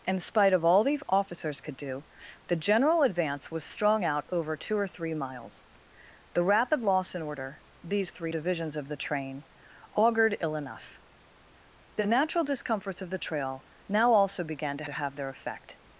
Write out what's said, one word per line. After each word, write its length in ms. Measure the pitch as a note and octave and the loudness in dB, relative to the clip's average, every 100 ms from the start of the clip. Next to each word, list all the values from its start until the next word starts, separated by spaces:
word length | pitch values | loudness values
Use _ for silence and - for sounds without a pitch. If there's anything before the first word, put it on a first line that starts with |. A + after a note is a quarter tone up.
In 140 | - F#3+ | -2 -2
spite 340 | - - G3 | 0 4 4
of 140 | F#3 | 6
all 180 | E3 F#3 | 6 6
the 160 | A#3 D4 - | 4 0 2
officers 520 | G3 G3 F3+ D#3 C#3+ | 0 0 -4 -6 -6
could 160 | - C3+ | -10 -8
do, 260 | C#3 C3 - - - - - | -6 -6 -8 -20 -20 -20 -4
the 80 | |
general 480 | E3+ F3+ G#3+ C#4+ E4+ | 0 4 4 4 4
advance 480 | C4+ F3 D3+ C#3+ - | 4 2 -2 -2 -4
was 120 | E3 | -4
strung 400 | - - G#3 G#3+ | -2 2 2 2
out 220 | F3 D3 - | 2 -2 -2
over 280 | F3+ D#3 D#3 | -4 -2 -4
two 180 | - | -2
or 120 | G#3+ G3 | -2 -2
three 260 | - E3 | -4 -4
miles. 540 | D#3 C3+ C3 - - - - - - - - - | -4 -4 -8 -8 -8 -8 -18 -20 -20 -20 -20 -4
The 100 | F3 | 0
rapid 380 | F3 G#3 B3 C#4+ | 4 2 2 0
loss 320 | G#3+ F#3 F3+ | 2 2 0
in 80 | F3+ | -4
order, 400 | D#3 C#3 C3+ C#3+ - - | -6 -6 -8 -12 -20 -18
these 260 | E3 G3+ F#3+ | -2 -2 -2
three 260 | - E3 | -4 -4
divisions 480 | E3 D#3+ E3+ D#3+ D3+ | -2 -2 -2 -2 -4
of 140 | C#3 | -6
the 80 | D3 | -8
train, 480 | - C#3+ C3+ C3+ - - - - - | -4 -4 -4 -10 -14 -20 -20 -20 -4
augured 420 | - A3+ A3+ A3+ G3+ | 4 4 6 2 2
ill 140 | D#3+ D3+ | -2 -2
enough. 460 | C#3 A2 - - - - - - - - - - - - | -6 -10 -16 -20 -20 -20 -20 -20 -20 -20 -20 -20 -8 -2
The 100 | G3+ | 2
natural 380 | A#3+ D#4 F4 | 2 2 0
discomforts 560 | C#4+ C#4 - G#3+ G3 F#3 | 0 0 0 -2 -4 -8
of 100 | F3 | -6
the 140 | F#3 | -6
trail 400 | - D3+ C3+ C3 - - - | -4 -2 -4 -6 -12 -20 -2
now 240 | G3+ A#3+ | 2 4
also 320 | A3 G3 - | 4 4 0
began 320 | D#3+ D3+ D3 C#3+ | -2 -4 -4 -4
to 140 | |
to 140 | D3 C#3+ | -8 -4
have 180 | C#3+ | -6
their 140 | C#3 C3+ | -4 -8
effect. 480 | C3 - A2 - - - | -6 -10 -10 -14 -20 -20